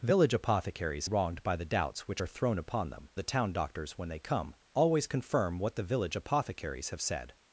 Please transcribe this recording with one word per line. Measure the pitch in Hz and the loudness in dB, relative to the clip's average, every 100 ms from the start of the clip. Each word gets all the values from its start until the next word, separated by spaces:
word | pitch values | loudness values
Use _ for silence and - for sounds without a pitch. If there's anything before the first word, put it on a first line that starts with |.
Village | 120 190 143 | 4 6 6
apothecaries | 110 - 101 92 - 85 71 | 4 2 2 0 -4 -4 -2
wronged | 87 101 87 87 | 0 2 2 0
by | - 87 | -2 -2
the | 80 | 0
doubts | 104 73 - - | 0 0 -4 -6
which | 101 | -4
are | 90 | -4
thrown | - 127 98 | 0 0 0
upon | - 113 80 | -2 -2 -4
them, | 53 - - | -8 -10 -6
the | |
town | 92 135 107 | -2 0 0
doctors | 87 76 - 76 - | 0 -2 -4 -8 -6
when | 85 | -6
they | 80 | -6
come | - 127 76 - _ | -2 -2 -2 -10 _
always | 131 165 160 - | 2 4 4 0
confirm | 135 - 139 92 87 | -4 2 2 2 0
what | 104 | -2
the | - | -2
village | 92 127 90 | -2 0 0
apothecaries | 92 - 147 - - 80 67 - | -2 0 0 0 -6 -6 -6 -8
have | 82 | -6
said. | - 73 60 - _ | -4 -4 -6 -18 _